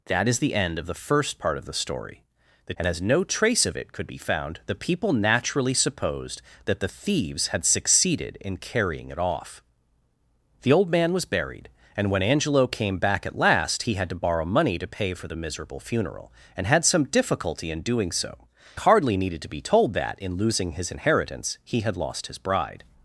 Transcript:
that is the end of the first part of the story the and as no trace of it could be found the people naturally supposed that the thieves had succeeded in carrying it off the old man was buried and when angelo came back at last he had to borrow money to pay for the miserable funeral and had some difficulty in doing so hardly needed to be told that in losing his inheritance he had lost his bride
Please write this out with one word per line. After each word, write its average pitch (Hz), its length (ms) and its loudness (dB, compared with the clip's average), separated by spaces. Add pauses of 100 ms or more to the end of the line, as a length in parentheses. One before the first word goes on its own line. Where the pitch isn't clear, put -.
that 95 200 4
is 123 120 2
the - 160 0
end 85 240 0
of 80 80 -8
the 85 80 -6
first - 420 -2
part 76 200 0
of 64 80 -10
the 67 80 -12
story - 500 -8 (420)
the - 120 -10
and 87 100 0
as 85 140 0
no 139 220 4
trace - 420 2
of 90 100 -2
it - 160 -10
could - 160 -8
be 65 100 -12
found 80 480 -4
the 98 100 -4
people 175 380 -2
naturally 123 600 2
supposed 71 680 -2 (240)
that 101 140 0
the 95 80 -2
thieves 92 600 -2
had 90 180 -4
succeeded - 760 2
in 95 160 -6
carrying 76 520 -2
it 69 80 -8
off 87 440 -4 (1000)
the 123 100 4
old 175 180 6
man 170 240 2
was 180 120 0
buried 71 440 -4 (260)
and 101 160 2
when 95 100 2
angelo 139 460 4
came 98 300 -2
back 98 280 0
at - 120 -6
last 139 460 2
he 117 100 0
had 90 160 -2
to 90 60 -4
borrow 85 300 0
money 107 320 2
to 90 100 -6
pay 92 260 -4
for 82 140 -10
the 78 80 -8
miserable 78 460 -8
funeral 78 520 -6 (240)
and 95 100 -2
had 156 180 4
some 160 200 4
difficulty 90 680 0
in 80 120 -4
doing 117 280 0
so - 380 -6 (260)
hardly 170 420 6
needed 92 260 0
to - 80 -12
be 73 120 -8
told 202 320 4
that 65 260 -2
in 92 160 -6
losing 98 360 0
his 87 200 -6
inheritance 90 720 -2
he 117 180 -2
had 101 140 -2
lost 71 320 -6
his - 100 -14
bride 80 480 -2 (180)